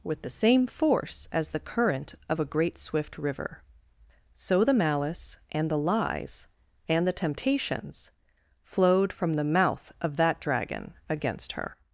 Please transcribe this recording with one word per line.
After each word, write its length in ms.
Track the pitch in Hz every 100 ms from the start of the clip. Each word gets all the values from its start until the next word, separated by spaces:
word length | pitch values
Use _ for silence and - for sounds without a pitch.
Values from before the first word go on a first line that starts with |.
With 200 | 180 156
the 80 | -
same 340 | - 220 254
force 600 | 254 - 311 220 - - -
as 180 | 165 156
the 100 | 151
current 560 | - - 233 135 160 - -
of 140 | 160
a 60 | 143
great 320 | 151 175 -
swift 400 | - 156 147 -
river, 440 | 147 135 - - _ - _ _ - _ _
so 320 | - - 185
the 80 | 226
malice, 640 | 262 160 143 147 170 - - _
and 180 | 151 160
the 80 | 151
lies, 720 | 151 220 175 76 - - - _ _ _ -
and 180 | 160 180
the 60 |
temptations 1000 | 175 156 143 262 277 - - - - - _ _ _ _ _
flowed 500 | _ - 185 185 196
from 220 | - 170
the 100 | 151
mouth 480 | 147 170 170 - - -
of 160 | 156 143
that 240 | 165 156
dragon 540 | 156 123 - 52 50 - -
against 420 | 156 135 - -
Her. 240 | - - - _